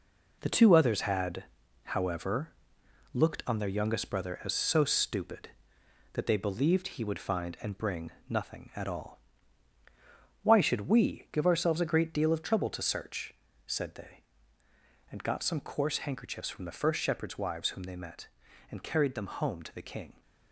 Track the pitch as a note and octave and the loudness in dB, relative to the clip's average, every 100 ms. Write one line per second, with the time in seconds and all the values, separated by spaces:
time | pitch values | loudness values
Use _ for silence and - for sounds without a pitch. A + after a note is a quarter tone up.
0 | _ _ _ _ - - A3+ E3 C3+ G#2 | _ _ _ _ -4 8 10 10 8 2
1 | G#2 F#2+ F#2 F#2 - _ _ _ - G#2 | 0 0 -2 -6 -12 _ _ _ -4 -2
2 | F#2 E2+ F#2+ A#2 D#3+ - _ _ _ - | 0 -2 -2 -2 -4 -14 _ _ _ -20
3 | - B2 D#3+ - - A2 G2+ G2 G#2+ A2 | -8 2 2 2 -2 0 0 0 0 0
4 | - G2 F#2 F#2 A#2 - - D#3+ C#3+ - | -2 -4 -4 -6 -6 -4 0 2 2 0
5 | - G#2 F2 - - - _ _ _ _ | 0 -2 -4 -10 -14 -20 _ _ _ _
6 | - - G#2+ G#2 G#2 G2 D3 F3+ - - | -6 -4 2 2 2 2 2 2 0 -6
7 | G#2 G2+ - F2+ F2 E2+ A2 G2 G#2+ E2+ | -4 -4 -2 -2 -2 -6 -6 -2 -2 -2
8 | E2 - - A2+ - E2+ F2 - G2 E2+ | -8 -12 -4 -4 -4 -14 -12 -8 -6 -6
9 | - - _ _ _ _ _ _ - _ | -8 -18 _ _ _ _ _ _ -20 _
10 | - - - _ G3+ A3+ - A2 G#2 A#3 | -20 -20 -20 _ 6 6 6 0 4 4
11 | C#3 E2+ - D3+ E3 E3+ E3+ D#3+ E3 D#3+ | 4 0 -4 0 2 2 2 0 2 2
12 | E3 D3+ D#3 D#3+ - G#3+ A#2+ - - - | 2 0 2 2 0 0 0 -4 -4 -4
13 | - - - - _ _ - - E2+ - | -6 -12 -12 -16 _ _ -10 -6 -6 -8
14 | - - _ _ _ _ _ _ _ _ | -16 -20 _ _ _ _ _ _ _ _
15 | _ A2 - B2 - D#3 - - D3 - | _ -6 -4 -4 -2 -4 -4 -2 -2 -2
16 | D3 C3 - - - - F2+ - D3+ D#3 | -6 -8 -8 -10 -10 -8 -10 -2 -2 0
17 | - B2 G2 - F#2+ E2+ - - F#2 F2+ | -2 -2 -6 -4 -4 -2 -4 -4 -8 -8
18 | E2+ - - _ - - - G#2 - D#3+ | -10 -12 -20 _ -20 -20 -12 -12 -2 0
19 | C#3+ A#2 G2 - C#3+ E2+ E2+ - - A2 | 0 0 -6 -2 -2 -4 -10 -12 -10 -10
20 | D#2 - _ _ _ | -12 -18 _ _ _